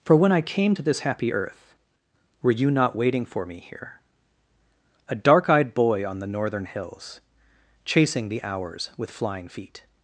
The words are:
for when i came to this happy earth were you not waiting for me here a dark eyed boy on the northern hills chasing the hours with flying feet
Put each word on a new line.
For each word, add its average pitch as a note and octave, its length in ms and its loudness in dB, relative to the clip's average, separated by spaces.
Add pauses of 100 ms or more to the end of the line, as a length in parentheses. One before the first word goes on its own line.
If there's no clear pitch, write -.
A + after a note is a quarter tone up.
for E3 120 8
when F#3+ 160 6
i F3 100 4
came G3 320 0
to E3+ 100 -2
this D3 180 0
happy B2 320 -2
earth - 420 -8 (680)
were B2+ 100 2
you B2 180 2
not C3 260 2
waiting B2 300 0
for G2 200 -8
me F2 140 -14
here - 420 -18 (1080)
a B2 60 -2
dark D3 340 4
eyed D3 240 2
boy A2 340 2
on F#2+ 120 -8
the G2 80 -8
northern G#2 380 -4
hills - 540 -12 (640)
chasing C#3+ 440 0
the A2 140 -6
hours F#2 540 -8
with A2+ 120 -8
flying F#2+ 380 -8
feet - 400 -16 (180)